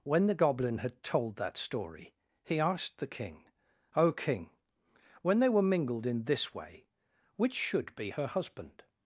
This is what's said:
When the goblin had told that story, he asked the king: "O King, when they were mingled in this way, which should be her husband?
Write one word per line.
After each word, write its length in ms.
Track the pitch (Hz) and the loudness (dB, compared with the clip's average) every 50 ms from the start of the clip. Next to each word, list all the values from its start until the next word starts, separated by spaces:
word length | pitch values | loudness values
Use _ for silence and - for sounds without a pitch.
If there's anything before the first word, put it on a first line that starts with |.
| _ | _
When 240 | 139 147 175 196 | 2 2 4 4
the 80 | 208 202 | 2 4
goblin 440 | 160 170 147 139 123 127 123 117 117 | 4 4 4 4 2 0 0 0 -2
had 240 | 127 123 - _ - | -4 -6 -6 _ -8
told 320 | - - 147 120 113 101 | -2 0 0 0 0 -4
that 220 | - 98 90 - | -4 -6 -6 -4
story, 560 | - - - - 117 95 82 80 80 87 - _ _ _ _ _ _ _ | -6 -8 -6 -6 -6 -6 -6 -10 -14 -18 -20 _ _ _ _ _ _ _
he 160 | - 165 156 | -2 0 2
asked 380 | 156 170 185 170 - - _ | 2 2 0 -2 -6 -10 _
the 100 | - 147 | -8 -8
king: 420 | - - - 113 90 78 - _ _ _ _ _ _ _ _ _ _ _ | -8 -6 -8 -8 -10 -10 -16 _ _ _ _ _ _ _ _ _ _ _
"O 160 | 151 165 170 | 4 4 4
King, 380 | 151 - - 156 127 95 82 - _ _ _ _ _ _ _ _ _ _ _ - - - | 2 0 -2 -2 -2 -2 -4 -12 _ _ _ _ _ _ _ _ _ _ _ -20 -20 -4
when 180 | - 175 202 226 | 0 2 4 4
they 100 | 262 254 | 4 4
were 120 | 220 208 | 4 4
mingled 440 | 196 190 190 175 151 120 120 117 110 | 4 4 2 2 2 0 -2 -2 -2
in 180 | 123 120 117 113 | -2 -2 -2 0
this 320 | 127 143 - - - - | 0 0 0 0 -4 -6
way, 320 | 92 78 - - - _ _ _ _ _ _ _ _ _ _ _ | -10 -10 -10 -16 -20 _ _ _ _ _ _ _ _ _ _ _
which 180 | - 220 254 - | 0 0 0 0
should 420 | - - - - 156 - - _ | -4 -4 -2 -2 -2 -2 -4 _
be 140 | - 110 98 | -8 -8 -6
her 160 | - - 143 | -4 -4 -4
husband? 560 | 127 - 190 - - _ - 87 73 _ - - _ _ _ _ | -2 -2 -2 -4 -4 _ -12 -14 -14 _ -20 -20 _ _ _ _